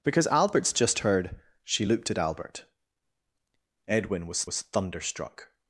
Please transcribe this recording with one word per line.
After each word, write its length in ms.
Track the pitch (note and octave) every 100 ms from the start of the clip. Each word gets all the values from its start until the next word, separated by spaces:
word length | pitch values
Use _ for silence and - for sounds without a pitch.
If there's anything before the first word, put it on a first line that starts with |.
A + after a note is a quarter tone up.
"Because 240 | - E3 D#3
Albert's 460 | D3 G3+ C#3 -
just 260 | - A#2 -
heard" 400 | G#2+ G2 F2+ - _ _
She 220 | - -
looked 260 | G#2 A2+ -
at 100 | G2
Albert. 460 | D#2+ D#2 - - - _ _ _ _ _ _ _ _ _ _ _ -
Edwin 400 | G#2+ F#2 F#2 E2+
was 180 | E2+
was 180 | - -
thunderstruck. 880 | - G#2+ F#2+ E2 - - - - - _